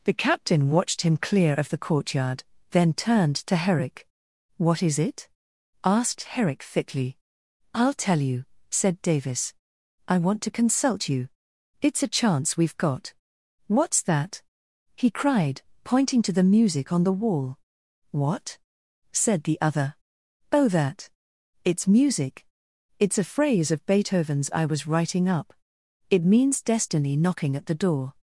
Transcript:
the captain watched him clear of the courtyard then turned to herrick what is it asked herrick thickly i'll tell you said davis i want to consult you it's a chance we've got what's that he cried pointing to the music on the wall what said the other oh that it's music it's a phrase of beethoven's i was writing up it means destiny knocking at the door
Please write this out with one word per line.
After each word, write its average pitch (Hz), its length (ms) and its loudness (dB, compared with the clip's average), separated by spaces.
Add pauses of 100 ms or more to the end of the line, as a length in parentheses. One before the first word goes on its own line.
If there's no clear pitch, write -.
the 202 100 0
captain 165 580 0
watched - 300 0
him 160 140 2
clear 170 380 2
of 143 160 -2
the 160 80 -4
courtyard 135 680 -2 (280)
then 175 200 4
turned 175 440 2 (100)
to 196 100 0
herrick 165 520 -2 (500)
what 165 240 0
is 151 160 0
it 170 320 -4 (540)
asked - 500 -2
herrick 175 300 -2
thickly 135 540 -4 (580)
i'll 247 180 2
tell 180 260 0
you 131 260 -2 (260)
said 185 320 0
davis 139 500 -2 (540)
i 180 100 2
want 185 240 0
to - 160 -6
consult 233 500 0
you 131 220 -2 (520)
it's - 200 0
a 240 300 0
chance 139 240 -2
we've 165 220 0
got - 360 -4 (540)
what's 269 360 0
that 156 380 -2 (540)
he 247 140 0
cried 190 540 -2 (200)
pointing 254 380 2
to 196 100 -2
the 185 160 4
music 190 460 2
on 175 100 2
the 190 160 0
wall 147 380 -4 (540)
what 147 460 -4 (540)
said 190 320 0
the 156 160 -2
other 151 380 -2 (560)
oh 285 160 4
that 151 400 -2 (560)
it's 185 260 0
music 220 540 2 (540)
it's 208 180 0
a 196 120 -2
phrase 233 400 0
of 156 160 -2
beethoven's 170 680 0
i 165 120 0
was 147 240 -2
writing 170 400 0
up 175 260 -2 (560)
it 180 140 2
means 254 400 2
destiny 151 540 -2
knocking 160 400 0
at - 80 -10
the 165 100 -4
door 139 400 -2 (180)